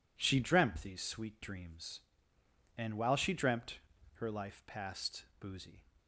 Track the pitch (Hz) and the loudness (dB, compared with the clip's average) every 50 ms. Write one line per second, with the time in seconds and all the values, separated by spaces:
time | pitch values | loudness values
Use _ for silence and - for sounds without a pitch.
0 | _ _ _ - - - 135 135 117 - 165 185 165 113 - - - 98 92 90 | _ _ _ -2 2 4 4 4 4 6 6 8 8 6 2 -4 -8 -8 -10 -8
1 | - - - - 110 110 104 _ - - 98 92 87 85 82 82 - - - - | -8 -8 -6 -6 -6 -8 -8 _ -10 -8 -8 -8 -8 -12 -12 -12 -12 -12 -12 -14
2 | _ _ _ _ _ _ _ _ _ _ _ _ _ _ _ - 113 113 107 104 | _ _ _ _ _ _ _ _ _ _ _ _ _ _ _ -6 -4 -4 0 0
3 | 113 123 135 135 - - 185 - - 131 117 117 - - - - - _ - _ | 4 4 4 4 4 0 0 4 4 4 4 4 -2 -10 -14 -14 -18 _ -20 _
4 | - - - - 113 113 104 104 98 101 - - _ - - 110 98 95 95 - | -20 -20 -10 -6 -4 -4 -2 -4 -6 -6 -10 -14 _ -12 -8 -6 -6 -6 -6 -4
5 | - - - - - _ _ _ - 98 95 90 - 90 - - _ - _ _ | -6 -6 -6 -8 -16 _ _ _ -8 -8 -8 -8 -12 -14 -18 -20 _ -20 _ _
6 | _ | _